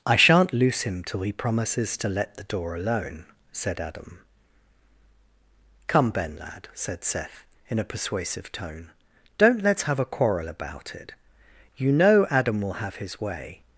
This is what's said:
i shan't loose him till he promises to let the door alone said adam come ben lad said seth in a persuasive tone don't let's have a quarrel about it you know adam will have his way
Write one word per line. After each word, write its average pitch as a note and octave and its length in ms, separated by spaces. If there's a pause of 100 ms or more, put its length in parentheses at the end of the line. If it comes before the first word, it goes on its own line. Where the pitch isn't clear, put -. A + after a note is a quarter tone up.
i A#2 100
shan't E3+ 380
loose B2+ 280
him F2+ 220
till F#2+ 180
he G2+ 100
promises A2+ 640
to A2 120
let G2 280
the - 80
door E2+ 300
alone E2+ 500 (260)
said - 280
adam E2+ 420 (1600)
come C3+ 240
ben E2 300
lad - 340
said - 300
seth - 420 (220)
in A2 140
a G2+ 100
persuasive - 640
tone E2 380 (480)
don't A3+ 220
let's G3 220
have C#3 160
a C3 60
quarrel F#2+ 420
about D2+ 480
it - 200 (600)
you C3 160
know F#3+ 400
adam A#2+ 300
will G2 140
have - 220
his - 240
way E2+ 420 (160)